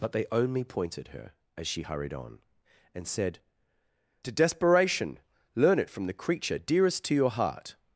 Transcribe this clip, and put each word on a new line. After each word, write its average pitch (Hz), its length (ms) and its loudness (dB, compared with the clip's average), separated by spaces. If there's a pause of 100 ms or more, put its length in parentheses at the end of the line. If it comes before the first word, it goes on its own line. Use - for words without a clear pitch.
But 110 120 -4
they 110 180 0
only 127 320 0
pointed 85 460 -6
her, 57 240 -16 (220)
as 82 120 -8
she - 160 -4
hurried 73 320 -6
on; 58 260 -12 (540)
and 90 120 -10
said, 92 340 -4 (840)
'To 123 80 -8
desperation! 170 880 2 (340)
Learn 160 240 6
it 101 120 -2
from 95 160 -6
the 92 80 -4
creature - 440 -4
dearest 175 500 0
to 147 100 0
your 131 160 4
heart! 107 460 -4 (180)